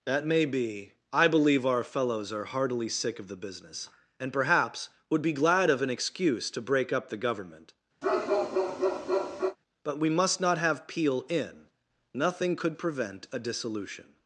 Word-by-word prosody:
"That 145 Hz, +3 st, 0 dB
may 160 Hz, 0 st, +4 dB
be; 110 Hz, -8 st, -4 dB, 0.2 s
I 170 Hz, -, +7 dB
believe 150 Hz, -5 st, +5 dB
our 125 Hz, -2 st, +2 dB
fellows 115 Hz, -7 st, -2 dB
are 105 Hz, -1 st, -5 dB
heartily 125 Hz, -1 st, -2 dB
sick 110 Hz, -, -2 dB
of 105 Hz, -, -12 dB
the 100 Hz, -, -10 dB
business, 90 Hz, -1 st, -10 dB, 0.3 s
and 130 Hz, 0 st, -6 dB
perhaps 140 Hz, +6 st, +3 dB, 0.2 s
would 155 Hz, 0 st, +2 dB
be 165 Hz, +1 st, +1 dB
glad 170 Hz, +6 st, +5 dB
of 130 Hz, -, +4 dB
an 135 Hz, -, +1 dB
excuse 125 Hz, -, 0 dB
to -, -, -6 dB
break 135 Hz, -1 st, +1 dB
up -, -, -1 dB
the 110 Hz, -, -6 dB
government: 100 Hz, -9 st, -5 dB, 2.1 s
but 145 Hz, -1 st, -4 dB
we 155 Hz, +1 st, +2 dB
must 185 Hz, +3 st, +3 dB
not 180 Hz, -2 st, +2 dB
have 155 Hz, -4 st, +1 dB
Peel 145 Hz, -6 st, 0 dB
in; 75 Hz, -, -4 dB, 0.4 s
nothing 175 Hz, +5 st, 0 dB
could 160 Hz, -3 st, -2 dB
prevent 125 Hz, -, -4 dB
a -, -, -5 dB
dissolution." 115 Hz, -3 st, -6 dB
135 Hz, 160 wpm, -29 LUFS, 110-160 Hz, 2.1 s, I